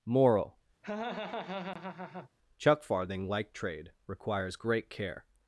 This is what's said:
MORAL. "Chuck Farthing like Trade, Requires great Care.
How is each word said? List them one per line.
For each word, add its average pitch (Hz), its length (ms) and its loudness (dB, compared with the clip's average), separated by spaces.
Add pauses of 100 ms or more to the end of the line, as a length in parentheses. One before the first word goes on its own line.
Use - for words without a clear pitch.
MORAL. 120 540 6 (2000)
"Chuck 151 260 4
Farthing 92 460 -2
like 104 240 -2
Trade, 80 400 -6 (140)
Requires 98 500 -4
great 113 340 -2
Care. - 360 -8 (220)